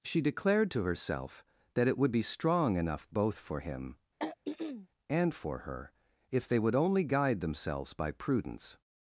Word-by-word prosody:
She 170 - +1
declared 195 +7 +3
to 120 -5 0
herself 85 -7 -3 0.3
that 120 0 +5
it 130 - +4
would 140 +1 +3
be 115 -1 +2
strong 160 - +2
enough 80 -4 -2
both 105 0 +2
for - - -7
him, 65 -1 -8 1.1
and 165 +1 +3
for - - -6
her, - - -10 0.4
if 130 -1 0
they 120 -1 +4
would 115 +3 +3
only 185 +6 +5
guide 135 - +2
themselves 75 -4 -4
by - - -3
prudence. - - -3
125 Hz, 160 wpm, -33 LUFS, -, 1.1 s, that